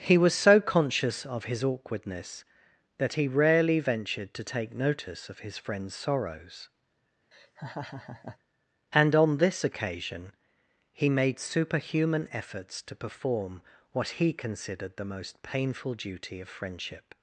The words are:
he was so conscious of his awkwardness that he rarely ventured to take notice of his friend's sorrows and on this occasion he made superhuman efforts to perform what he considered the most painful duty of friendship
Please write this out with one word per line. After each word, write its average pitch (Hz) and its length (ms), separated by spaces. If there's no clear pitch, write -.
he 180 140
was 170 160
so 202 260
conscious 147 680
of 123 180
his 117 180
awkwardness 107 800
that 131 160
he 147 140
rarely 160 520
ventured 110 540
to 113 100
take 113 300
notice 127 560
of - 120
his 104 180
friend's 98 340
sorrows 87 760
and 151 240
on 156 220
this 180 260
occasion 90 680
he 143 160
made 131 320
superhuman 160 920
efforts - 520
to - 120
perform 104 680
what - 320
he 165 100
considered 98 640
the 101 80
most 95 380
painful 131 520
duty 95 460
of 92 80
friendship - 720